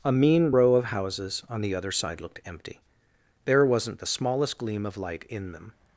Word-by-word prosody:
A 140 Hz, -, +1 dB
mean 155 Hz, +4 st, +4 dB
row 125 Hz, -1 st, +6 dB
of 125 Hz, -1 st, +2 dB
houses 95 Hz, -2 st, -5 dB
on 115 Hz, -2 st, -6 dB
the 100 Hz, -2 st, -3 dB
other 95 Hz, +1 st, -6 dB
side -, -, -2 dB
looked -, -, -14 dB
empty: -, -, -15 dB, 0.7 s
there 140 Hz, +2 st, +5 dB
wasn't 115 Hz, -3 st, -1 dB
the -, -, -13 dB
smallest 130 Hz, +3 st, -1 dB
gleam 105 Hz, -4 st, -6 dB
of 100 Hz, 0 st, -9 dB
light 85 Hz, -4 st, -8 dB
in 100 Hz, -6 st, -10 dB
them. 85 Hz, +7 st, -18 dB
110 Hz, 200 wpm, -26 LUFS, 95-130 Hz, 0.7 s, row